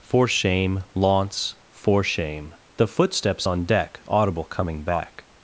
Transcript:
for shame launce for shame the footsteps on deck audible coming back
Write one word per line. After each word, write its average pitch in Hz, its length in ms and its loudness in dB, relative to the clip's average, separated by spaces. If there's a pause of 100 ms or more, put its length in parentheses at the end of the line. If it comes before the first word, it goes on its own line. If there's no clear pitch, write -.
for 127 260 2
shame 95 560 0 (120)
launce 98 640 2 (120)
for 101 340 2
shame 76 520 -6 (220)
the 113 100 4
footsteps 131 600 -2
on 90 200 0
deck 92 420 -2
audible 98 380 0
coming 80 400 -6
back 82 400 -4 (180)